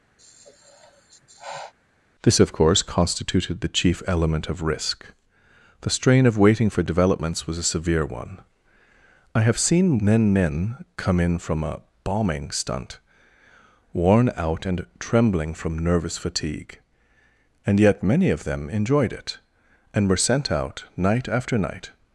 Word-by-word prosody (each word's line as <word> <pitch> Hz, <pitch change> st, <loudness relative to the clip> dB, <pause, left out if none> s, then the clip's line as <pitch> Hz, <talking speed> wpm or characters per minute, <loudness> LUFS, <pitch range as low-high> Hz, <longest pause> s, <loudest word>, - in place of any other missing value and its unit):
This, -, -, +5 dB
of -, -, +5 dB
course, -, -, +4 dB
constituted -, -, -1 dB
the -, -, -4 dB
chief 90 Hz, 0 st, +1 dB
element 80 Hz, -3 st, -1 dB
of 85 Hz, -, -7 dB
risk. 80 Hz, -1 st, -3 dB, 0.8 s
The -, -, -4 dB
strain 130 Hz, 0 st, +5 dB
of 115 Hz, -3 st, +3 dB
waiting 105 Hz, +2 st, +5 dB
for 90 Hz, -, -1 dB
developments 85 Hz, -1 st, 0 dB
was 80 Hz, +1 st, -6 dB
a 85 Hz, +1 st, 0 dB
severe 85 Hz, -2 st, -1 dB
one. 65 Hz, -2 st, -12 dB, 1.0 s
I 110 Hz, -, +4 dB
have 115 Hz, +1 st, +2 dB
seen 170 Hz, -, +3 dB
men 110 Hz, 0 st, +4 dB
men 95 Hz, -, -1 dB
come 95 Hz, -3 st, 0 dB
in 85 Hz, 0 st, +1 dB
from 85 Hz, -3 st, -4 dB
a 75 Hz, -5 st, -7 dB, 0.2 s
"bombing 95 Hz, -8 st, -3 dB
stunt" -, -, -5 dB, 1.0 s
worn 105 Hz, +8 st, +4 dB
out 80 Hz, +3 st, -4 dB
and 90 Hz, -2 st, -4 dB
trembling 95 Hz, -10 st, +1 dB
from 80 Hz, 0 st, -7 dB
nervous 85 Hz, 0 st, -1 dB
fatigue. 75 Hz, -2 st, -6 dB, 0.9 s
And 100 Hz, 0 st, +3 dB
yet 105 Hz, -1 st, +5 dB
many -, -, +3 dB
of -, -, -3 dB
them 70 Hz, +1 st, -6 dB
enjoyed 110 Hz, +3 st, +1 dB
it, -, -, -9 dB, 0.6 s
and 105 Hz, -2 st, +2 dB
were 95 Hz, -, +3 dB
sent 135 Hz, +9 st, +2 dB
out -, -, -4 dB
night 105 Hz, +7 st, 0 dB
after 120 Hz, +3 st, -2 dB
night. -, -, -6 dB
90 Hz, 140 wpm, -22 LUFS, 80-110 Hz, 1.0 s, This